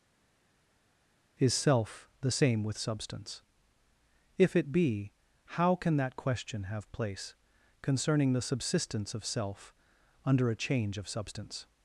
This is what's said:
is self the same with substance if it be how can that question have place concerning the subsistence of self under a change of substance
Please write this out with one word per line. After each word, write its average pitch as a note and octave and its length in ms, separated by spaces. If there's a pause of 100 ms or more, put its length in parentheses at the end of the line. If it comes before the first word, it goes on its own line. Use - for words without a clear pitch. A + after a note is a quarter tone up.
(1400)
is B2+ 160
self - 540 (140)
the C3 100
same A2+ 340
with G#2+ 140
substance - 640 (960)
if F#3 180
it D3+ 160
be A#2 400 (320)
how F3+ 320
can D#3+ 220
that C3 180
question A2 480
have G#2 300
place G#2 420 (460)
concerning C#3 500
the B2+ 100
subsistence - 720
of A2 120
self - 480 (500)
under B2+ 260
a A2 60
change G#2+ 420
of G2 120
substance - 560 (180)